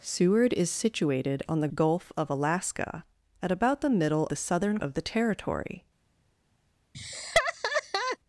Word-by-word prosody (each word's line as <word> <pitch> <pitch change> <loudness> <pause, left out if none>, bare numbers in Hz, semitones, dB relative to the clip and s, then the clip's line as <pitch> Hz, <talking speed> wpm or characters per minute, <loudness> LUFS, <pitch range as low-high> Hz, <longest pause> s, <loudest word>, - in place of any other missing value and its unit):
Seward 215 +7 +4
is 175 -2 +1
situated 140 -9 0
on 160 0 0
the 150 - +1
Gulf 160 +2 +1
of 155 - -2
Alaska 150 +6 -2 0.4
at 180 - -2
about 245 +10 +2
the 300 - +1
middle 155 - +2
the 145 - -3
southern 200 +8 0
of 140 - -4
the 160 - -3
territory. 225 +2 -3
175 Hz, 125 wpm, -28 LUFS, 150-210 Hz, 0.4 s, Seward